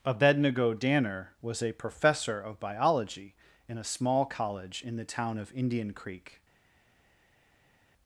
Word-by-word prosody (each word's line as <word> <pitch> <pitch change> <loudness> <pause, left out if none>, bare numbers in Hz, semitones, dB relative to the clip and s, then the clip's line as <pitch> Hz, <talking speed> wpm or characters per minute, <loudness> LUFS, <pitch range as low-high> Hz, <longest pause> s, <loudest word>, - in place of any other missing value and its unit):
Abednego 135 -2 +5
Danner 110 - +1
was 115 0 -4
a 115 -1 -1
professor 115 -1 +1
of 110 -1 -12
biology 100 - 0 0.3
in 115 - -8
a 110 - -9
small 130 +4 +2
college 95 -8 -6
in 120 -2 -8
the 115 - -6
town 115 -1 -4
of 105 -1 -10
Indian 120 -5 -2
Creek. 95 -2 -14
115 Hz, 125 wpm, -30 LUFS, 100-130 Hz, 0.3 s, Abednego